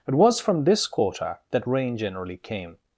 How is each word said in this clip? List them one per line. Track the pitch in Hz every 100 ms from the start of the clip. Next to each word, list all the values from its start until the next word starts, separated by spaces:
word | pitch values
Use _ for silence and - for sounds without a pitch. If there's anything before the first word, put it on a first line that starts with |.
| -
It |
was | 139 220 233
from | - 170
this | 143 208 -
quarter | - 101 - 82 87 _
that | 123 120
rain | 131 127 117
generally | 104 92 92 90
came. | - 104 87 85 _